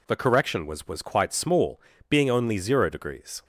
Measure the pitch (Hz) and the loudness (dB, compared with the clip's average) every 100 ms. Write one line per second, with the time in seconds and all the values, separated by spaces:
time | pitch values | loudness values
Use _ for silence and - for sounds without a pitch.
0 | - 113 131 123 - 98 76 78 - 80 | -4 0 4 4 2 -4 -6 -10 -8 -10
1 | - 104 92 - 160 175 82 - _ _ | -2 0 0 -2 0 2 2 -4 _ _
2 | _ 147 135 123 117 101 98 135 90 - | _ 2 4 2 0 -2 0 2 2 -2
3 | - 65 - - | -10 -12 -14 -16